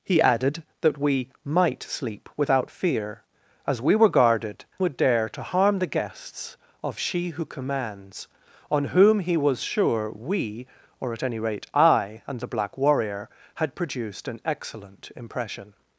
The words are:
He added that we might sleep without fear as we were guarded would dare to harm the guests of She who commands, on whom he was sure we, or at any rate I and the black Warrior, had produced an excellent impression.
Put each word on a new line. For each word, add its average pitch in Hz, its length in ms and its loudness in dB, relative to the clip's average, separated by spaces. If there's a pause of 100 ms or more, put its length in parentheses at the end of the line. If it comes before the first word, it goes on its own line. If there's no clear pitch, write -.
He 180 180 2
added 135 420 2 (180)
that 147 160 2
we 139 320 0 (160)
might 160 380 0
sleep - 520 -8
without 135 360 2
fear 110 500 -2 (460)
as 117 160 -2
we 165 120 4
were 214 140 6
guarded 117 560 2 (140)
would 170 160 0
dare 120 340 2
to 139 120 -10
harm 196 380 2
the 165 140 -2
guests - 600 -6 (280)
of 135 160 -6
She 175 300 -4
who 156 160 -6
commands, 120 840 -6 (440)
on 143 140 2
whom 196 340 6
he 170 160 -2
was 139 260 2
sure 117 500 0
we, 120 560 -6 (320)
or 123 140 -4
at 113 100 -6
any 120 160 -2
rate 107 340 -4
I 113 540 4
and 127 120 -6
the 117 80 -6
black 104 300 -4
Warrior, 110 500 0 (280)
had 147 200 -4
produced 123 520 -6
an 117 180 -8
excellent 101 680 -8
impression. 110 580 -8 (240)